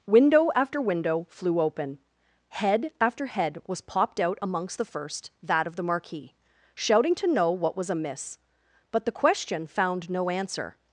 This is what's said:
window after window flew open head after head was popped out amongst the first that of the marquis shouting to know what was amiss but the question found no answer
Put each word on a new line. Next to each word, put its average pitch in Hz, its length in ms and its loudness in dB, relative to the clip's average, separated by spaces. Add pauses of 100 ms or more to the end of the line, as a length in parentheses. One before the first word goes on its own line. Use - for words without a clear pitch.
window 294 480 6
after 277 260 0
window 170 480 -2
flew 170 300 -2
open 151 400 -4 (500)
head 214 400 0 (100)
after 247 280 0
head 160 400 -4
was 185 140 -6
popped - 380 -2
out 180 220 0
amongst 185 380 -6
the 226 60 -4
first - 440 -12 (140)
that 160 240 0
of 165 80 -8
the 180 80 -6
marquis 170 520 -6 (380)
shouting 247 420 2
to 392 120 -2
know 190 240 2
what 170 240 0
was 185 160 -4
amiss 156 480 -6 (540)
but 220 120 0
the - 60 0
question 180 560 0
found 180 420 -2
no 180 220 -2
answer 180 460 -6 (160)